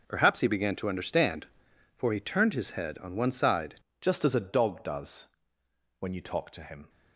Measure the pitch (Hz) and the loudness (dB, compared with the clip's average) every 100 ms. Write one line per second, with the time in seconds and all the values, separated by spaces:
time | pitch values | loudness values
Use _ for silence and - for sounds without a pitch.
0 | _ 90 170 - 110 101 101 92 104 92 | _ 4 4 4 0 2 0 0 -2 -4
1 | - 165 131 80 - _ _ _ _ _ | 0 2 2 -2 -12 _ _ _ _ _
2 | 120 107 - 190 220 147 95 - 80 76 | -2 -2 -2 2 2 0 -6 -6 -6 -8
3 | 90 95 123 127 135 90 78 - _ _ | -8 0 0 2 2 2 -2 -12 _ _
4 | 180 180 147 123 95 131 113 85 87 73 | 0 2 4 2 2 2 2 0 -6 -4
5 | 71 - - _ _ _ _ _ _ _ | -4 -6 -8 _ _ _ _ _ _ _
6 | 92 92 - 87 - - 78 73 73 _ | -6 -6 -4 -4 -4 -12 -12 -16 -16 _
7 | _ | _